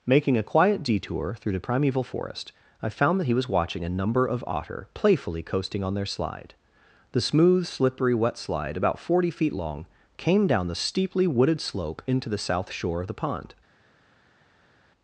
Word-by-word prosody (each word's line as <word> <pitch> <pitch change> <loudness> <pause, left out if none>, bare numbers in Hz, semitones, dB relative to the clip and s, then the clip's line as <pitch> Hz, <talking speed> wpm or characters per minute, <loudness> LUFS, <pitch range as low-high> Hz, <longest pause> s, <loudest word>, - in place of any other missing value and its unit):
Making 135 +1 +5
a 110 - +1
quiet 185 - +4
detour 115 -5 -2
through 105 -1 -4
the 95 - -2
primeval 130 +5 +1
forest - - -8 0.3
I - - -3
found 145 - +2
that 175 - -1
he 120 - +3
was 130 +1 0
watching 90 +1 0
a 85 - -4
number 110 +8 +1
of 125 -1 -3
otter - - -6
playfully 135 - +2
coasting 95 +2 -3
on 95 +1 -2
their 100 0 -2
slide. - - -6 0.6
The - - +2
smooth, 175 +3 +5
slippery, 130 -4 +1
wet 115 +1 +1
slide, - - -4
about - - +1
forty 175 0 +2
feet 155 -2 -1
long, 80 0 -6 0.3
came 195 +4 +3
down 90 - +2
the 85 - -5
steeply 190 0 +1
wooded 150 +2 +3
slope 80 -5 -5
into 130 -2 0
the 105 - -2
south 90 -1 -2
shore 85 -2 -3
of 90 - -8
the - - -6
pond. - - -6
125 Hz, 180 wpm, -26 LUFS, 95-155 Hz, 0.6 s, Making